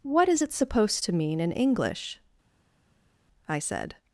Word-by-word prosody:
"What 325 +6 +4
is 335 -3 +4
it 305 -1 0
supposed 220 -7 +1
to 200 - -2
mean 160 -1 -1
in 170 0 -1
English?" 255 -1 -1 1.3
I 155 -1 -1
said. 145 - -5
230 Hz, 145 wpm, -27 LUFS, -, 1.3 s, What